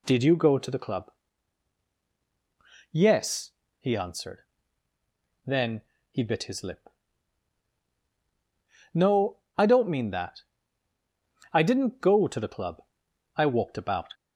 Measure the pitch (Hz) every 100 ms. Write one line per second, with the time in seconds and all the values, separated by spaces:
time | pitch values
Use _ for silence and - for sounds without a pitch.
0 | - 127 139 170 160 135 - 127 - 98
1 | - _ _ _ _ _ _ _ _ _
2 | _ _ _ _ _ _ _ - _ 156
3 | 208 185 - - - _ _ _ 131 110
4 | 90 - 92 98 _ _ _ _ _ _
5 | _ _ _ _ - 131 117 110 _ _
6 | _ - 113 110 - 95 95 80 - _
7 | _ _ _ _ _ _ _ _ _ _
8 | _ _ _ _ _ _ _ _ _ 165
9 | 190 202 196 - _ - 208 165 170 143
10 | 110 92 87 - _ _ _ _ _ _
11 | _ _ _ _ - 190 170 254 262 -
12 | 185 208 165 - 107 - 90 82 _ _
13 | _ _ _ - 151 117 113 - 101 92
14 | - - _